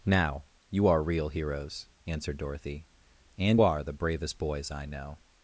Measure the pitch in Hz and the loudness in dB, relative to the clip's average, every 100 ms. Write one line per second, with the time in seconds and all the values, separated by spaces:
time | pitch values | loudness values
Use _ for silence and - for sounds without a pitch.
0 | 101 95 78 71 - _ _ 95 101 82 | 4 2 2 -2 -12 _ _ 2 4 4
1 | 78 82 76 78 76 71 73 - - _ | 2 0 0 -2 -4 -4 -6 -12 -16 _
2 | - 80 76 71 71 71 73 73 - _ | -8 -6 -6 -6 -6 -8 -8 -10 -14 _
3 | _ _ _ - 98 117 101 76 71 73 | _ _ _ -2 4 6 6 4 -4 -2
4 | 82 80 78 - 78 73 71 73 71 71 | -2 -2 -4 -4 -4 -4 -6 -10 -10 -10
5 | 71 76 _ _ | -12 -16 _ _